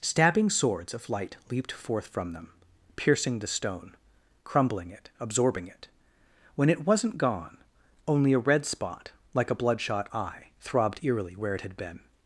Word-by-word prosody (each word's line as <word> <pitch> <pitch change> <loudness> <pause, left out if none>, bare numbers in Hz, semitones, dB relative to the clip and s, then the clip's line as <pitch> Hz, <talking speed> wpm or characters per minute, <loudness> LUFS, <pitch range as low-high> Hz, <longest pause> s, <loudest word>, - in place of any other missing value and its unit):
Stabbing 175 +6 +5
swords 200 +1 +1
of - - -12
light - - -5
leaped 130 +1 -3
forth 110 -3 -5
from 90 -2 -6
them, 80 0 -15 0.4
piercing 130 -5 +2
the 105 - -7
stone, 95 -5 -4 0.5
crumbling 110 -11 +1
it, - - -19
absorbing 120 -5 +1
it. 95 - -19 0.7
When 140 +2 +4
it 160 -2 +2
wasn't 220 +2 +3
gone, 115 - -1 0.5
only 140 -3 +5
a 130 - +5
red 145 +4 +4
spot, - - -5 0.2
like - - +1
a - - +2
bloodshot 110 -4 -1
eye, - - -6
throbbed 105 -1 0
eerily 110 - -1
where 100 0 -3
it 95 - -5
had 95 -2 -11
been. - - -10
120 Hz, 160 wpm, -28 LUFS, 100-145 Hz, 0.7 s, Stabbing